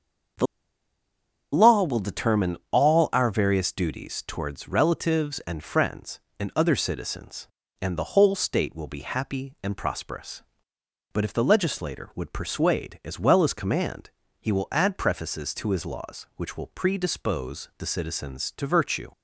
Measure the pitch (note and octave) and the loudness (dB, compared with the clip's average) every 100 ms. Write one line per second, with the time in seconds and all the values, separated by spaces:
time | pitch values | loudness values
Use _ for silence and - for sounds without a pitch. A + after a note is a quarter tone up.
0 | _ _ _ - - _ _ _ _ _ | _ _ _ -2 -2 _ _ _ _ _
1 | _ _ _ _ _ D3+ A3+ G#3+ E3+ A#2+ | _ _ _ _ _ 6 8 8 2 0
2 | G2 - A#2 G#2+ F2+ F2 _ A#2+ D3 D#3+ | 0 0 2 4 2 -2 _ 4 6 6
3 | D#3 B2+ A#2+ G#2 G2 G2 F#2 - E2+ - | 4 2 2 2 4 2 0 -2 -2 -2
4 | - - - - D2 C#2+ - F#2+ D#3+ E3 | -10 -12 -8 -6 -6 -8 -2 2 2 2
5 | E3+ D#3+ D3 C#3+ - E3 - - G#2 - | 0 0 -2 -6 -6 -8 -2 0 0 -2
6 | - - _ _ G2 - E3 C3+ - C2+ | -14 -16 _ _ -4 0 2 2 0 -4
7 | - - - - - _ _ _ F#2 E2 | -6 -10 -12 -16 -18 _ _ _ -2 -2
8 | D#2 - G3+ G3 - A2 D2 D#2+ D2 D2 | 2 6 6 4 0 0 0 -4 -8 -8
9 | - B2+ C3+ C3+ C3+ - G2+ G2+ C#2 - | -6 -6 -4 -6 -8 -8 -6 -2 -4 -4
10 | - G1+ - - _ _ _ _ _ _ | -8 -10 -10 -18 _ _ _ _ _ _
11 | _ G#2 G#2 - B2+ G#3 E3 - D2+ C2+ | _ -2 0 2 4 4 2 -2 -6 -8
12 | - - E2+ - E2+ - E3+ A2 - - | -10 -8 -6 -4 -6 0 2 2 -4 -12
13 | - E2+ G#2+ F#3+ D#3+ - F#2 D3 E3+ G1+ | -12 -2 4 4 4 0 -2 0 -2 -6
14 | - _ _ _ A2+ F#2+ F#2+ D3 F#3+ F#3 | -16 _ _ _ 0 0 0 0 0 0
15 | G#2+ F2 E2+ - D2 - A2 F#2 E2 B1+ | -2 -2 -6 -6 -6 -4 -2 -2 -2 -8
16 | - - - - F2 - D2 - F#3 G3 | -8 -14 -18 -8 -8 -6 -10 -2 0 0
17 | F3+ - A2 D#2+ C2 D2 - _ E2 - | -4 -2 -2 -2 -4 -8 -14 _ -6 -4
18 | D#2+ - C#2+ C2 - - C#3 E3+ - - | -4 -6 -8 -6 -8 -6 2 2 2 -4
19 | A2 _ | -6 _